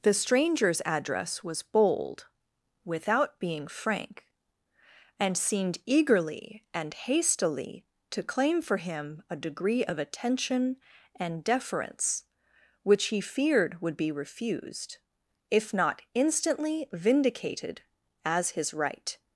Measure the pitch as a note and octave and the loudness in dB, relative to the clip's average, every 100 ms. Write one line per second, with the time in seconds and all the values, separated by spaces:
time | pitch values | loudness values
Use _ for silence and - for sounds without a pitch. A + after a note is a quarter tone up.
0 | G#3+ G3+ - B3 E4 D#4 F#3+ - - D#3 | 4 4 2 2 4 4 2 2 0 -2
1 | - F#2 E3+ - F3 D#3+ - G#3+ G3+ - | 0 -4 -4 -8 -6 -8 0 4 4 4
2 | C2+ - - _ _ _ _ _ - E3 | -2 -8 -16 _ _ _ _ _ -8 -6
3 | G3+ A#3 - _ F3+ D#3 C#3+ - - G#3 | 2 2 2 _ -6 -6 -8 -6 -2 -2
4 | - - _ _ _ _ _ _ _ - | -6 -16 _ _ _ _ _ _ _ -20
5 | - _ G3 F3+ - G3+ F#3 E3+ - C#4+ | -20 _ 0 0 0 0 0 -2 2 2
6 | D4 G3+ D#3 - - G#3+ _ E3+ D3+ - | 6 4 4 -8 -12 -18 _ -6 -6 -8
7 | - D#4 E4+ - F3 C3+ - - _ _ | -2 2 2 2 0 0 -6 -10 _ _
8 | _ - - - C#4+ E4+ - F#3+ E3+ D#3 | _ -6 -4 0 2 2 0 -2 -2 -6
9 | D3 D#3 - D#3 D#3+ D3 F#3 A#3+ - D#3 | -8 -12 -10 -6 -6 -2 0 2 0 -2
10 | C#3+ - A#3+ B3+ - B3+ B3+ C4 _ - | -6 -4 -2 -2 0 0 0 -2 _ -20
11 | _ - F3 E3 D3+ B3+ - E3 - - | _ -6 -4 -2 0 0 0 -6 -6 -4
12 | - - - _ _ _ _ _ F#3+ G3+ | -2 -2 -10 _ _ _ _ _ 4 4
13 | - G#3 - - D4 C4+ E3+ E3+ E3 C#3+ | 4 -2 -2 0 4 4 2 -2 -4 -2
14 | D#3 C#3+ C#3+ - A#3 E3+ - - - - | -4 -2 -8 -6 -4 -4 -6 -12 -14 -16
15 | _ _ _ _ _ G#3+ A3 G3 D#3+ - | _ _ _ _ _ 0 2 0 0 0
16 | _ A#3+ D4+ - E4 D4+ D#4 D#4 - F3 | _ 2 2 2 0 0 -2 -2 -6 0
17 | G3 C#4 C4+ - - - - - _ _ | 4 6 4 0 -8 -6 -8 -10 _ _
18 | _ _ D#3 E3+ F3 - D3+ D#3 C#3+ - | _ _ 0 0 0 -2 -4 -2 -2 -2
19 | - - _ | -10 -10 _